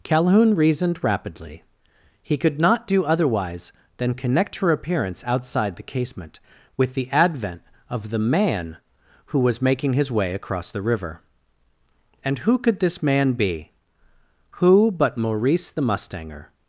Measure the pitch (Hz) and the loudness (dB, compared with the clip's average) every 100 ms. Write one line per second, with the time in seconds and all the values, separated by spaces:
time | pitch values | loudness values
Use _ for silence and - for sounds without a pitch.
0 | - 160 180 202 226 190 156 151 175 170 | 2 2 6 6 6 4 4 4 -2 0
1 | 120 98 - 82 85 80 _ _ _ _ | 0 0 -4 -12 -14 -16 _ _ _ _
2 | _ _ - 143 165 143 170 233 - 196 | _ _ -4 0 0 2 2 2 0 0
3 | 151 165 151 110 90 87 - _ _ - | 2 2 2 0 -2 -8 -12 _ _ -4
4 | 123 123 123 139 202 - 185 156 156 175 | -4 -2 0 0 0 -2 0 0 -2 -2
5 | 98 90 123 127 127 131 104 87 - 127 | -2 -4 -2 -2 -2 -2 -2 -6 -8 -6
6 | 123 - 82 - _ _ _ - 127 127 | -6 -8 -14 -18 _ _ _ -2 -2 -2
7 | 123 143 175 147 101 85 _ _ _ 123 | -2 2 2 2 -6 -8 _ _ _ -8
8 | 104 110 110 160 208 101 82 82 _ _ | -4 -2 0 2 0 -2 -6 -12 _ _
9 | _ _ _ 143 123 117 131 131 139 127 | _ _ _ 0 0 2 0 0 0 0
10 | 131 113 95 98 - 92 - 104 104 113 | 0 0 -2 -4 -4 -6 -4 -4 -2 -2
11 | 87 82 _ _ _ _ _ _ _ _ | -4 -10 _ _ _ _ _ _ _ _
12 | _ _ 139 135 208 247 247 196 175 - | _ _ -4 -2 0 2 2 2 -2 0
13 | 147 139 139 117 98 80 78 _ _ _ | 0 2 2 2 0 -2 -10 _ _ _
14 | _ _ _ _ _ - 180 190 226 170 | _ _ _ _ _ 0 6 6 4 2
15 | 135 120 113 107 127 170 - - 131 101 | 0 0 -2 0 0 0 -2 -2 0 0
16 | - 87 78 73 76 _ | -4 -10 -12 -14 -18 _